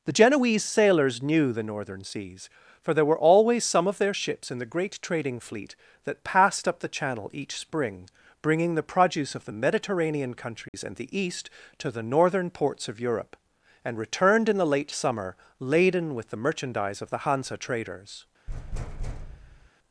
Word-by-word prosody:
The 160 Hz, -, -3 dB
Genoese 235 Hz, -3 st, +6 dB
sailors 155 Hz, -, +4 dB
knew 145 Hz, -2 st, +2 dB
the 115 Hz, 0 st, -5 dB
northern 100 Hz, -3 st, -9 dB
seas, 95 Hz, -1 st, -12 dB, 0.3 s
for 165 Hz, -, -1 dB
there 155 Hz, -1 st, +5 dB
were 160 Hz, +2 st, +2 dB
always 210 Hz, +8 st, +7 dB
some 170 Hz, -, +3 dB
of 200 Hz, -1 st, -2 dB
their 200 Hz, -1 st, +1 dB
ships 150 Hz, -5 st, -4 dB
in 130 Hz, -, -8 dB
the 125 Hz, -, -7 dB
great 175 Hz, -, -5 dB
trading 140 Hz, -8 st, -4 dB
fleet 105 Hz, -3 st, -13 dB, 0.3 s
that -, -, -8 dB
passed 190 Hz, -1 st, +4 dB
up -, -, -6 dB
the -, -, -6 dB
Channel 130 Hz, -9 st, -5 dB
each 140 Hz, -2 st, -8 dB
spring, 100 Hz, -, -6 dB, 0.3 s
bringing 165 Hz, +2 st, +1 dB
the 155 Hz, -, -1 dB
produce 180 Hz, -6 st, +1 dB
of -, -, -12 dB
the -, -, -11 dB
Mediterranean 155 Hz, -, -1 dB
countries 115 Hz, -5 st, -11 dB
and -, -, -11 dB
the 125 Hz, +11 st, -8 dB
East 180 Hz, -3 st, -5 dB, 0.3 s
to 145 Hz, -, -4 dB
the 115 Hz, -2 st, -8 dB
northern 175 Hz, -, +2 dB
ports 145 Hz, -3 st, -3 dB
of 120 Hz, -2 st, -11 dB
Europe, 120 Hz, -1 st, -4 dB, 0.5 s
and 120 Hz, -3 st, -6 dB
returned 195 Hz, -, +3 dB
in 210 Hz, -2 st, +3 dB
the 180 Hz, -, +2 dB
late 140 Hz, -1 st, -1 dB
summer 100 Hz, -7 st, -3 dB, 0.2 s
laden 165 Hz, +3 st, +2 dB
with 115 Hz, -2 st, -9 dB
the -, -, -9 dB
merchandise 115 Hz, -7 st, -4 dB
of -, -, -11 dB
the 120 Hz, -, -4 dB
Hansa 135 Hz, -1 st, -3 dB
traders. 100 Hz, -3 st, -8 dB
150 Hz, 170 wpm, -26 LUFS, 115-180 Hz, 0.5 s, always